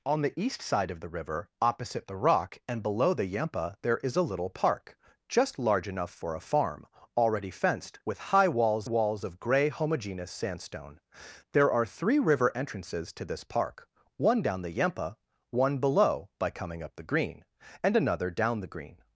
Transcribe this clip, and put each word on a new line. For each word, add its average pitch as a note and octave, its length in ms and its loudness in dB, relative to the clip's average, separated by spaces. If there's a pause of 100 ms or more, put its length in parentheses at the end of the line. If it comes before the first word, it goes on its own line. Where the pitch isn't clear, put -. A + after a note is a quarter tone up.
On D3+ 200 2
the C#3+ 120 0
east A3 280 -4
side G2 260 0
of F2 100 -8
the E2+ 140 -10
river, D#2+ 340 -4 (140)
opposite - 460 -2
the G2 80 -10
rock G2+ 420 2 (100)
and A#2 140 -4
below A2+ 320 2
the A2+ 140 0
Yampa, F#2 560 -4
there A#2+ 160 2
is C3 180 -2
a F3+ 60 4
little F#2 260 -2
park, - 480 -2 (320)
just B3+ 300 2
large G#2 280 2
enough F#2 220 -4
for E2+ 240 -6
a D#2+ 60 -6
farm, G#2 480 -2 (280)
already G#2+ 360 2
fenced - 520 -2
with - 280 -4
high G3 160 6
walls A2+ 420 2
walls A2 420 0
of F2 160 -8
gray C#3 300 2
homogeneous G#2 600 -4
sandstone. E2 680 -8 (540)
There C#3+ 180 6
are A#2 140 2
three B3 320 0
river C#3+ 360 4
entrances F#2+ 600 -6
to G#2 100 -8
this D#2+ 200 -6
park: - 440 -4 (300)
one G#3 240 2
down F#2+ 180 -2
the E2+ 120 -6
Yampa; A2 440 -2 (320)
one C3 300 2
below, C3+ 500 2 (100)
by F2+ 120 0
coming E2 320 -8
up D2+ 140 -12
the D#2+ 140 -12
Green; C3 360 -2 (360)
and G#3 140 2
another F2+ 340 2
down A2 300 0
the F#2 100 -8
Green. E2 320 -12 (120)